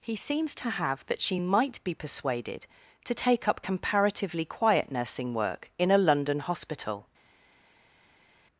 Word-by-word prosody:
He 230 -1 -4
seems 295 +7 -1
to 240 - -3
have 135 -11 -2
that - - -3
she 185 - +2
might 205 +9 +1
be 180 - -3
persuaded 130 -6 -3 0.4
to 240 - -2
take 245 -1 +2
up 210 - +1
comparatively 190 -3 0
quiet 220 -5 +2
nursing 125 0 -2
work 110 -2 -3
in 180 +1 +2
a 195 - +8
London 145 -5 +3
hospital. 145 - -3
180 Hz, 140 wpm, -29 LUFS, 140-210 Hz, 0.4 s, a